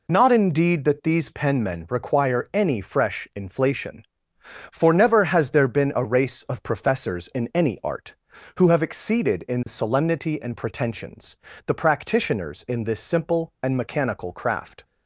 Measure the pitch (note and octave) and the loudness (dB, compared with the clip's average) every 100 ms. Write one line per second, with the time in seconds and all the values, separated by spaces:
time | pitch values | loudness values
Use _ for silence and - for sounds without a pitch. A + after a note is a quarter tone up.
0 | - F3+ B3+ A#3+ G3 D#3 F3 E3+ C#3 C#3+ | 0 4 6 6 4 2 2 2 0 0
1 | D#3+ E3 D#3 - D3 C#3 G2+ E2+ E2 A#2+ | 0 0 -2 -4 0 0 -2 -6 -6 -6
2 | - C#3+ C#3 B2 - G3 F#3+ A2+ - C#3+ | 0 0 2 -2 -2 -2 0 -2 -2 0
3 | A2 - - G2+ F#2+ - C3+ C3+ - D#2 | 0 -2 -12 -12 -10 0 0 0 -8 -14
4 | _ _ _ _ - - - - E3 E3+ | _ _ _ _ -20 -20 -18 2 4 6
5 | A3+ A3 E3+ F3 C#3 D3+ C3+ C#3+ C#3 B2 | 6 6 4 2 4 2 4 2 0 0
6 | G#2+ B2 C3+ - - B2 - A2 C#3 C3+ | 0 0 0 -6 -8 -8 -4 -2 0 0
7 | A2 F2 - B2+ A#2 F3 D#3 F#2+ D2 C2+ | -2 -6 -6 -4 -2 0 0 -2 -6 -8
8 | - _ _ - - - F3+ E3 D#3 - | -12 _ _ -20 -20 2 4 4 2 -4
9 | - A#3 D3+ F2+ - B2 A#2+ - A2 C3 | -2 0 0 -2 -2 -4 -2 -4 0 0
10 | E3 D#3+ D#3+ D3+ A#2+ A#2 A#2 - A#2+ A2 | 0 -2 -4 -4 -6 -6 -8 -4 -4 -4
11 | C#2 - - - - - - C#3+ D#3+ D3 | -12 -14 -16 -16 -20 -12 -6 0 0 0
12 | - A3+ - A2 D#2+ - - A#2+ A2 G#2+ | 0 -2 0 -2 -4 -10 -6 -4 -2 -4
13 | - E3 D#3 E3+ E3 _ C3 C3 A#2 D3+ | -2 -2 0 -2 -4 _ -2 -2 -2 -2
14 | B2+ G2+ F2+ - B2 G2+ - - _ _ | -2 -4 -8 -4 -4 -4 -6 -20 _ _